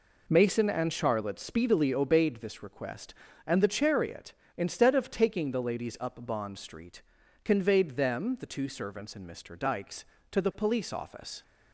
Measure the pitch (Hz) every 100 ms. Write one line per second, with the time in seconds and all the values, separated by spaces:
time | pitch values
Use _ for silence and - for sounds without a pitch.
0 | _ _ _ 160 202 - 208 165 165 -
1 | 147 113 104 98 - 233 233 185 143 131
2 | 139 165 160 113 107 - 110 - 98 104
3 | - - - - - 185 202 - 302 277
4 | 135 - - _ _ - 175 - 240 269
5 | - - 220 185 147 127 120 120 120 -
6 | 123 - 120 110 101 98 - 80 85 -
7 | _ _ _ _ - 202 185 196 170 127
8 | 131 123 214 254 - - 135 - 101 101
9 | 98 107 90 82 - 87 139 110 101 -
10 | - _ _ 202 180 - 214 233 - -
11 | - - - - _ _ _